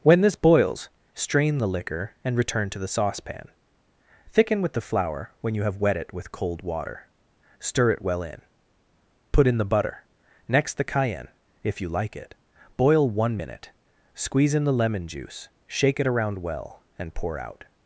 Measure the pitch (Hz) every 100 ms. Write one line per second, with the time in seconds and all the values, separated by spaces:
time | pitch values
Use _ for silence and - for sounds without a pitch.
0 | 147 180 202 - 160 160 92 62 - _
1 | _ - - 143 151 147 107 92 - 82
2 | 101 _ 131 120 120 113 101 101 95 -
3 | 104 - - - - _ _ _ _ _
4 | _ _ - - 220 208 180 - - 104
5 | 87 73 - _ 113 110 101 98 101 90
6 | - 90 - - 92 85 90 80 73 -
7 | - _ _ _ _ _ - - 120 95
8 | 92 90 85 - _ _ _ _ _ _
9 | _ _ _ - 131 120 101 107 - -
10 | _ _ _ _ - 127 - - 139 139
11 | 131 80 58 _ _ _ 110 - 90 85
12 | 110 - - - _ _ - - 131 156
13 | 135 104 117 107 69 55 - _ _ _
14 | _ - - 135 143 151 147 127 113 104
15 | 85 73 - - - _ _ - 135 135
16 | 131 120 107 98 85 76 - - _ -
17 | 87 - 87 76 57 50 - _